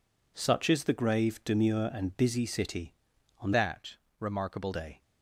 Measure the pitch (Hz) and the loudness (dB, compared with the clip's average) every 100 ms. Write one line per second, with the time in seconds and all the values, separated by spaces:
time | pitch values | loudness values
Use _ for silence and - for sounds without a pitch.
0 | _ _ _ - - 123 - 160 - 131 | _ _ _ -6 2 2 4 2 2 0
1 | 113 110 113 107 - 107 110 110 110 107 | 2 4 2 -2 0 4 4 2 -2 -2
2 | 95 - 123 120 117 - 90 90 80 _ | -4 0 0 2 -2 -4 -4 -6 -10 _
3 | _ _ _ _ 101 117 98 - - - | _ _ _ _ 0 2 0 -6 -16 -20
4 | _ _ 107 98 95 104 98 90 78 73 | _ _ -6 -4 -4 -4 -6 -6 -8 -16
5 | _ _ | _ _